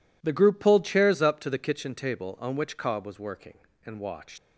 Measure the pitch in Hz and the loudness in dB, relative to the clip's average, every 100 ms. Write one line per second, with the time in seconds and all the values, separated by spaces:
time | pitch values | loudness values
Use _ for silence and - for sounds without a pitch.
0 | _ _ 160 143 202 202 208 208 - 196 | _ _ -4 4 4 6 4 4 4 2
1 | 202 165 151 151 143 131 - 147 139 120 | 4 4 2 0 -6 -4 -4 -6 -6 -8
2 | 135 110 92 - 120 135 151 - 131 107 | -6 -6 -8 -8 -6 -6 -6 -6 -4 -4
3 | 101 92 104 92 - - _ _ - 107 | -8 -12 -12 -12 -16 -20 _ _ -16 -10
4 | 98 80 - - _ | -10 -10 -16 -20 _